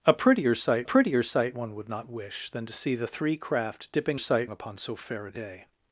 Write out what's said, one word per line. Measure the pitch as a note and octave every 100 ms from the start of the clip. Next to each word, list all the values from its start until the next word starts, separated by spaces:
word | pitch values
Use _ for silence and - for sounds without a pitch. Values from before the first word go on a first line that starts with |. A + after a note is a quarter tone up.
A | -
prettier | D#3 B3+ B3+ C3+
sight | A#2 - A#2
prettier | B2 C4 B3 C3
sight | A#2 C3+ B2
one | B2 A#2 G#2
would | G#2+
not | G#2+ A2+
wish | A#2 G2+ - -
than | A#2+ A2+
to |
see | - C#3+
the | A#2+ A#2
three | - D3+ D#3
craft | - C3+ A2 - -
dipping | D3+ D3+ C#3+
sight | - A#2 A#2+
upon | G#2 A2+ G2+
so | - A2
fair | - A2 G2+
a |
day. | G#2 G#2 F2+ - _ _